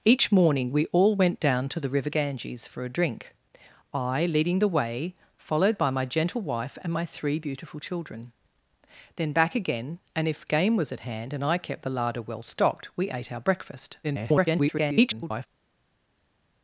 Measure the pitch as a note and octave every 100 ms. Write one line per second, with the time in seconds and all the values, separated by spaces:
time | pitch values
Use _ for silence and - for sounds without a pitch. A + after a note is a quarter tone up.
0 | G#3+ B3+ - F#3+ E3+ C#3 B2 C#3+ D#3 F3+
1 | G3+ G3 F3+ E3 D3 B2+ C3 - C#3 C#3
2 | C#3 D3+ C#3+ C3+ - B2 - - B2+ B2+
3 | E3+ A2+ - _ _ - - - _ C#3
4 | B2+ C3 F3 D3+ D#3 F#3 G#3 E3 A#2 A#2+
5 | E3+ - _ _ - D#3 G3 G#3+ C#3+ C3
6 | C3 D#3 E3+ B3 F3 A#2 B2+ - E3 E3
7 | E3+ - D3 D#3 D3+ C3+ - D3+ - F3
8 | D#3 A#2 A#2 _ _ _ _ _ _ -
9 | - - D#3 D#3 D#3+ B3 F3+ A#2 B2+ E3+
10 | _ D#3+ D#3+ D3+ - D3+ G3 A3+ D3+ B2
11 | B2+ A2 A#2+ C#3+ C#3+ F3 - C3+ C3 C3
12 | A#2+ A#2+ A2+ A2+ - - F3 - - -
13 | F#3+ B2 A#2+ A#2 D3+ F#3 - B2 - -
14 | D3+ C#3+ A2 D#3 E3+ D#3+ C#3+ D#3 D3+ D3
15 | B3+ C3 D3+ A2 - _ _ _ _ _
16 | _ _ _ _ _ _